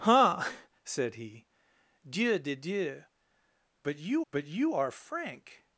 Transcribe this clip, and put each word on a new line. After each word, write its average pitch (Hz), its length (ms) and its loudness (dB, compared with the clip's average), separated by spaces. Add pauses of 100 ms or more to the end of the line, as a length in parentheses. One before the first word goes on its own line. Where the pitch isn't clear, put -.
"Huh!" 233 420 6 (400)
said 120 300 -2
he. 113 320 -16 (640)
"Dieu 202 300 0
de 139 160 -2
Dieu! 151 480 -4 (800)
But 147 160 -4
you 262 320 -2
but 143 160 -4
you 262 260 0
are 135 180 0
frank." - 720 -12 (160)